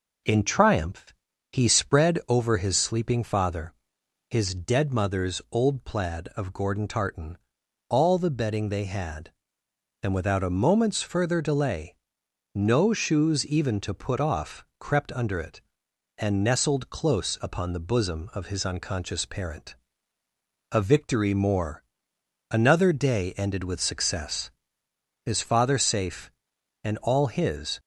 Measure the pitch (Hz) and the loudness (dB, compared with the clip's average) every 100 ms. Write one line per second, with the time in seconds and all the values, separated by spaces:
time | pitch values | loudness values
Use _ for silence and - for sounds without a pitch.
0 | _ _ - 107 101 - - 131 82 - | _ _ 2 2 2 4 4 4 -2 -8
1 | - _ _ _ _ - 117 - - 143 | -20 _ _ _ _ 0 2 2 4 4
2 | 165 170 - 123 117 107 98 90 - 117 | 4 2 0 0 2 0 2 0 0 -2
3 | 113 120 - 101 90 85 85 _ _ _ | 0 -2 0 0 0 -2 -10 _ _ _
4 | _ _ _ 120 98 92 87 120 151 120 | _ _ _ -2 0 -4 0 2 2 0
5 | 101 95 92 - - 117 131 135 - 110 | 0 0 -2 -4 -4 0 0 0 -4 -4
6 | 87 82 87 - 95 92 98 101 104 117 | -4 -6 -8 -8 -8 -4 -2 -2 -2 -2
7 | 98 - 80 85 _ _ _ _ _ 123 | -4 -6 -12 -14 _ _ _ _ _ 2
8 | 170 185 175 120 110 107 107 101 98 98 | 4 2 0 -2 -2 -2 -2 -2 -4 -4
9 | 82 78 - _ _ _ _ _ _ _ | -6 -8 -16 _ _ _ _ _ _ _
10 | 101 95 95 95 92 90 131 214 226 - | -2 0 2 0 0 2 4 4 2 -2
11 | - 175 170 170 156 143 143 82 80 _ | -4 -4 -2 -2 0 0 0 -4 -8 _
12 | _ _ _ _ _ 101 104 127 208 214 | _ _ _ _ _ 0 4 4 4 0
13 | - 151 156 151 - 151 143 104 - 98 | 2 2 2 0 0 0 0 -2 -4 -6
14 | - 123 151 92 73 - - _ - 143 | -4 -2 0 -2 -4 -12 -20 _ -2 -2
15 | - 127 113 92 78 - _ _ _ _ | -2 -4 -2 -2 -6 -14 _ _ _ _
16 | _ - 107 98 104 127 - 139 - - | _ -4 0 2 2 2 2 -2 -4 -4
17 | 160 107 - - 95 - 90 87 85 120 | 0 0 -2 -6 -6 -4 -4 -4 0 0
18 | 95 80 80 104 87 98 95 90 - 95 | 0 -4 -6 -8 -6 -4 -4 -6 -4 -6
19 | 87 85 - - 87 76 - - _ _ | -4 -6 -6 -6 -8 -8 -16 -20 _ _
20 | _ _ _ _ _ _ _ 113 101 143 | _ _ _ _ _ _ _ 0 4 2
21 | - 117 104 98 98 95 82 73 _ _ | 4 0 2 2 2 2 -2 -8 _ _
22 | _ _ _ _ _ 113 120 165 185 147 | _ _ _ _ _ 2 4 6 4 2
23 | 139 113 90 - 101 95 90 87 - - | 0 0 -2 -2 -2 -2 -4 -4 -4 -4
24 | - 90 80 - - _ _ _ _ _ | -4 -4 -6 -8 -8 _ _ _ _ _
25 | _ _ - 107 - 117 123 139 - 107 | _ _ -4 -4 2 2 4 2 2 0
26 | 92 - - _ _ _ _ _ 110 107 | -2 -6 -18 _ _ _ _ _ -6 -2
27 | - 135 139 - 151 73 73 - | 0 2 2 0 -2 -2 -8 -10